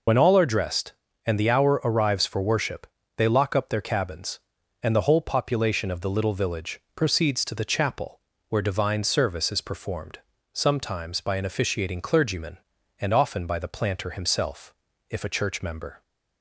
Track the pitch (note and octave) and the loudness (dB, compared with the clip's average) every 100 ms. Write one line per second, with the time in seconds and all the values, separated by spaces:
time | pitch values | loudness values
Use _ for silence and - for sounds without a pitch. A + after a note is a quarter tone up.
0 | - A2+ D#3+ G3 D#3 G#2+ D#2+ - - _ | 4 6 6 6 4 2 0 -4 -6 _
1 | _ _ - G#2 G#2+ B2 C#3+ C#3+ A#2+ A2+ | _ _ -2 2 4 4 4 2 2 2
2 | G#2+ G2+ - G2+ G2 A2 - D#2+ - _ | 2 0 0 -2 0 0 -2 -8 -14 _
3 | _ - A2+ B2 C#3 C#3 - A2 - G#2 | _ 0 4 4 2 0 0 -6 0 -2
4 | F#2 D#2+ - - _ _ _ _ A#2 A2 | -2 -6 -10 -12 _ _ _ _ 2 2
5 | A#2+ D#3+ - C3 - A#2 A2 G#2+ G2 F2 | 4 2 4 -2 0 0 2 0 -2 -2
6 | F#2+ G2+ G#2+ G2 F#2+ E2+ - - _ - | 0 0 0 0 -2 -2 -8 -12 _ -2
7 | D#3+ - D#3+ B2+ - A2 A2 - C#3+ - | 0 2 2 0 -4 -4 -2 0 0 -2
8 | - - _ _ _ A2 G2 F#2+ G#2 G#2+ | -8 -10 _ _ _ 0 2 2 2 0
9 | G#2 - A#2+ E2+ - G2+ - G2 - F2 | 0 2 2 0 -4 -4 -6 -8 -6 -6
10 | E2+ - _ _ _ - D3 C#3+ - F2+ | -8 -18 _ _ _ 0 0 0 -4 -8
11 | E2 F2+ - F#2+ F#2+ - B2 - F#2 F2+ | -6 -6 -2 -2 -2 -2 -2 -2 -4 -4
12 | - E3 B2+ F#2 D#2 E2+ _ _ _ _ | 0 0 2 -4 -10 -14 _ _ _ _
13 | G2+ A2+ C#3+ G2 E2+ E2+ E2+ - G#2+ F#2 | 2 2 2 -2 -4 -4 -4 -4 -4 -2
14 | F2 F#2+ F2+ - D#2+ - - _ _ _ | -6 -6 -2 -2 -2 -6 -20 _ _ _
15 | _ A2 A2 - G2+ - F2 D#2+ D2+ - | _ -8 -6 -2 -2 -2 -6 -6 -10 -14
16 | _ _ _ _ | _ _ _ _